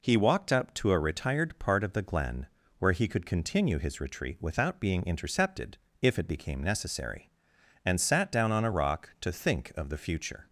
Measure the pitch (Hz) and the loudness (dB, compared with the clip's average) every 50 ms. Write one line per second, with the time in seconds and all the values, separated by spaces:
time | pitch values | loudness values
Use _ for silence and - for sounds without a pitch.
0 | - 123 117 110 101 113 165 196 - - 135 127 127 - _ - - 104 92 82 | 4 6 4 6 6 6 4 2 2 2 0 0 0 -2 _ -2 2 4 4 4
1 | 76 78 76 - - 131 135 147 165 156 - _ - - 98 101 107 95 - 110 | 4 0 -2 -2 -2 -2 0 0 -2 -2 -4 _ 0 2 2 2 2 0 -2 -4
2 | 92 - - 80 69 60 60 62 65 - _ _ _ _ _ _ 90 95 92 - | -4 0 -2 -2 0 -2 -4 -6 -8 -10 _ _ _ _ _ _ 2 2 4 4
3 | 117 98 - 101 - - - 87 82 - - 196 208 147 85 67 65 71 - - | 0 0 0 -4 -2 0 -2 -2 -2 0 0 0 2 2 0 0 -2 -4 -4 -4
4 | 69 65 - - 67 65 - - 80 80 - - 123 175 - - - 98 92 90 | -8 -8 -6 -8 -8 -8 -8 -6 -6 -2 0 0 0 0 -2 -2 -2 0 0 0
5 | - 87 85 - - - - - 190 190 - - 60 - - _ _ _ _ _ | 0 -2 -4 -4 -4 -4 0 0 0 0 -2 -10 -10 -10 -12 _ _ _ _ _
6 | - 127 - - 82 - 80 76 - - 71 65 71 90 107 - - - - - | 2 2 2 2 -4 -4 -6 -6 -6 -8 -6 -2 -2 -2 -2 -2 -4 -6 -6 -6
7 | 65 57 50 - - _ _ _ _ _ _ _ _ _ _ _ _ 95 90 90 | -6 -8 -8 -10 -16 _ _ _ _ _ _ _ _ _ _ _ _ 0 2 2
8 | - - 147 175 202 - - 117 113 110 110 110 113 113 101 82 71 71 76 - | 2 2 2 2 2 0 0 0 2 2 2 2 0 0 0 2 2 0 0 -2
9 | - - - _ - 90 85 - - - 113 67 62 - - - 73 69 76 76 | -6 -20 -18 _ -6 -6 -6 -2 -2 0 0 0 -4 -8 -8 -8 -6 -6 -8 -8
10 | - - 85 78 - - - - - _ | -4 -4 -4 -4 -4 -8 -12 -12 -16 _